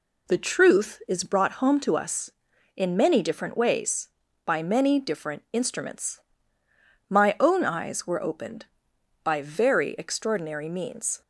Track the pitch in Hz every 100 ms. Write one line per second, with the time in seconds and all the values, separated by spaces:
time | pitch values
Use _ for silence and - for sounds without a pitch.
0 | _ _ _ 180 - - 370 196 208 -
1 | - 180 - 196 190 - 262 285 262 156
2 | - - - _ _ _ _ - 185 180
3 | 320 277 165 151 - - 233 - - -
4 | - _ _ _ - 160 165 233 277 285
5 | 269 147 151 147 _ 226 254 - 143 -
6 | - - _ _ _ _ _ _ _ _
7 | _ 196 202 - 285 320 254 165 - -
8 | - 170 160 160 - - - _ _ _
9 | _ _ - 151 143 156 247 214 143 -
10 | - - 220 208 156 151 156 180 170 -
11 | - -